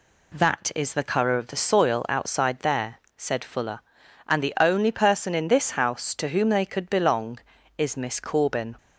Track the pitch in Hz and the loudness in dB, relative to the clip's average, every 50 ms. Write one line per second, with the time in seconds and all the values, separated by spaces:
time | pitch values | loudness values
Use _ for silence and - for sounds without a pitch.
0 | _ _ _ _ _ _ 170 151 170 165 - - - - - 160 147 - - 147 | _ _ _ _ _ _ -2 0 2 2 2 -2 -8 -6 -4 -4 -6 -2 -4 -4
1 | 139 - - 131 123 123 123 123 120 - - - - - - 208 170 127 117 117 | -4 0 0 2 2 2 2 0 -2 -4 -6 -6 0 4 4 4 6 4 2 0
2 | - - 135 135 - - - - 135 127 131 127 - 156 143 123 110 110 120 _ | -2 -2 -2 -4 -4 -4 -2 0 0 0 -2 -2 -2 0 0 0 -2 -6 -8 _
3 | _ _ _ _ - - 135 127 - - - 131 117 113 107 113 _ _ _ _ | _ _ _ _ -6 -4 -4 -4 -4 -6 -6 -6 -4 -4 -8 -10 _ _ _ _
4 | - - - - - - 151 156 135 139 - - 160 170 185 196 214 226 220 - | -20 -20 -20 -20 -2 -2 0 0 0 -2 2 2 2 4 4 4 2 0 2 4
5 | 214 202 202 - - 190 175 165 160 165 233 277 - - - - 127 123 123 - | 4 4 4 2 -2 -4 -2 -2 2 2 2 2 2 0 -2 0 0 0 0 -4
6 | - - - - 156 143 143 190 214 220 214 196 190 - - 196 180 180 196 185 | -8 -8 -6 -6 -6 -2 0 0 2 2 2 2 0 -2 -4 -6 -4 0 0 2
7 | 175 156 123 113 110 113 120 - _ _ _ _ _ _ _ - 156 139 - 135 | 4 2 2 2 -2 -8 -12 -14 _ _ _ _ _ _ _ -4 -4 -2 -2 -6
8 | 127 123 - - - - - 151 147 139 - 120 113 113 117 - _ _ _ | -6 -6 -6 -8 -8 -2 0 2 2 2 0 -2 -4 -6 -10 -14 _ _ _